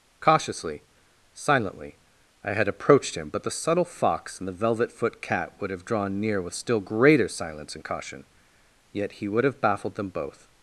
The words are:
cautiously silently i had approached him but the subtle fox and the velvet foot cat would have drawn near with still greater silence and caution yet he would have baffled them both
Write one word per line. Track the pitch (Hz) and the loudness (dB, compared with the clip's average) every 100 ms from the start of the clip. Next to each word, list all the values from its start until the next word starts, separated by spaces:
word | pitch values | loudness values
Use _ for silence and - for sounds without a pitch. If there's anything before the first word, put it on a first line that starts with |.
| _ _ | _ _
cautiously | - 156 - - 85 73 _ _ _ _ _ | 4 4 2 -6 -8 -8 _ _ _ _ _
silently | - - 139 104 - 73 - _ _ _ _ | -6 0 2 0 -8 -16 -16 _ _ _ _
i | 101 | -6
had | 104 101 | 0 0
approached | - - 139 - | 0 6 6 4
him | 87 78 | -8 -6
but | 101 | -6
the | 113 | -6
subtle | - - 165 | -4 0 0
fox | 175 - 110 80 - - | 0 0 0 0 -6 -10
and | 95 | -10
the | |
velvet | 92 113 113 117 | -2 0 2 -2
foot | - 113 - | 0 -4 -4
cat | - 98 80 - | -4 -2 -2 -8
would | 101 | -8
have | 92 | -8
drawn | 90 110 98 98 | -4 -2 -2 -2
near | 110 101 | -2 -2
with | 87 | -4
still | - - 113 | -8 0 -2
greater | 95 110 135 151 90 | 0 6 8 8 4
silence | - 87 76 73 | -2 -8 -8 -12
and | 78 | -12
caution | - 85 - 69 - _ _ _ _ _ _ | -6 -6 -6 -16 -18 _ _ _ _ _ _
yet | 101 101 | -6 -6
he | - 104 | -6 -2
would | 107 | 0
have | 135 - | 0 2
baffled | 113 101 107 | 0 2 -4
them | 101 98 | -6 -6
both | 87 69 - - _ | -6 -8 -10 -20 _